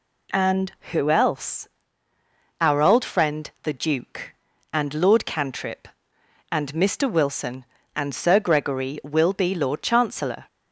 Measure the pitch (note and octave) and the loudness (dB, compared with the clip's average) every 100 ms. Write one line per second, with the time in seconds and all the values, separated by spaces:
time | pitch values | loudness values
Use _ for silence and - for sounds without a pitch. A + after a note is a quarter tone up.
0 | _ _ _ G3 F#3+ F#3+ F#3+ - - E3 | _ _ _ 0 2 0 -2 -8 -6 -2
1 | C#3+ E3 A#3+ C#3 - - - _ _ _ | 2 4 2 -2 -10 -12 -16 _ _ _
2 | _ _ _ _ _ _ D#3+ D3 D#3 A#3+ | _ _ _ _ _ _ 0 4 4 4
3 | - - D3+ D3+ D3+ _ - C3+ D#3+ C3+ | 2 0 0 -2 -10 _ -8 -4 -2 -2
4 | - - - _ _ _ _ D#3 D3 D3+ | -4 -16 -16 _ _ _ _ -4 -4 2
5 | F#3 A3+ - - C#3 - A#2+ - - _ | 4 4 2 -4 -4 -6 -10 -10 -16 _
6 | _ _ _ _ _ D#3+ C#3+ D3+ G3 - | _ _ _ _ _ -4 -4 0 -2 0
7 | C4+ E3+ C#3 - B2+ C3 - _ _ D#3 | 0 2 0 -2 -8 -10 -16 _ _ -6
8 | C#3+ - E3+ G3+ F#3+ D3+ C#3+ C3 C3 D3 | -6 -2 2 2 4 2 2 -4 -4 -8
9 | - D3+ E3+ F#3+ F3+ F#3 C3+ C#3 - A#3 | -2 2 2 0 -2 0 -2 -2 0 2
10 | B3 - C3+ A#2+ - _ _ | 2 -2 -6 -6 -14 _ _